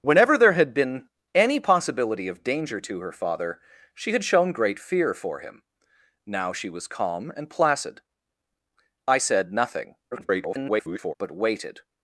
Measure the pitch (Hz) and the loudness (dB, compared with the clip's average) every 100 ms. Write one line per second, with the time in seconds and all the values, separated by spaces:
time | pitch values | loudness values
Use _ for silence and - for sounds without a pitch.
0 | 135 160 240 208 226 175 147 127 131 131 | 6 6 6 6 6 6 2 2 0 -2
1 | - _ _ 175 226 294 - 180 165 123 | -12 _ _ 2 2 2 2 2 2 -2
2 | 113 110 92 90 123 147 151 107 - 92 | -2 -2 -6 -4 -4 -4 -4 -8 -8 -8
3 | 90 - 87 82 85 - _ - _ - | -8 -4 -4 -2 -4 -6 _ -20 _ -10
4 | - 226 196 185 180 139 104 101 - 180 | -4 -2 2 2 2 0 -2 -2 -2 0
5 | 156 - 90 73 - - _ _ _ _ | 0 -2 -6 -8 -12 -18 _ _ _ _
6 | _ _ - 98 90 90 98 85 - - | _ _ -8 -4 -4 -6 -10 -10 -12 -4
7 | 95 85 139 156 151 - 156 143 - - | -4 -4 -8 -12 -12 0 2 2 -4 -14
8 | _ _ _ _ _ _ _ _ _ _ | _ _ _ _ _ _ _ _ _ _
9 | - 131 - 101 90 104 123 - - _ | 0 0 2 0 0 -2 -2 -4 -10 _
10 | _ - - 95 87 113 135 107 - 90 | _ -10 -2 -2 -2 -6 -2 -2 -2 -8
11 | 87 73 95 82 110 104 85 - _ _ | -8 -8 -10 -2 -2 -2 -8 -16 _ _